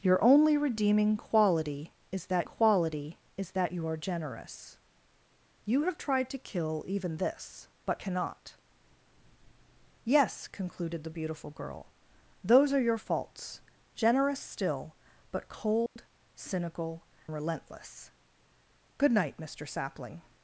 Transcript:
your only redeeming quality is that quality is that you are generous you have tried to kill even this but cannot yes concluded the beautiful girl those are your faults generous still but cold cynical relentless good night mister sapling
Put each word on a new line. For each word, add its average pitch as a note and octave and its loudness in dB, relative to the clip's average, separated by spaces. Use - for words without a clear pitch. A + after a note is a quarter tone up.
your F3+ 4
only D4 8
redeeming G#3+ 2
quality D#3+ 2
is F#3+ -6
that F3+ 0
quality E3 0
is F#3+ -6
that F#3 0
you E3 -4
are D#3+ -2
generous D#3+ -8
you C4+ 2
have E4+ -2
tried C4 -2
to C4 -10
kill D#3 -4
even F3 -4
this - -6
but - -2
cannot - -6
yes B3 2
concluded E3+ -6
the D#3+ -8
beautiful D#3 -6
girl C#3 -12
those C4 8
are C#4 4
your A#3 2
faults - -6
generous C4+ 2
still D3+ -6
but - -6
cold A3 -4
cynical E3 -6
relentless - -8
good C#4 4
night F#3 0
mister D#3 -10
sapling C#3 -8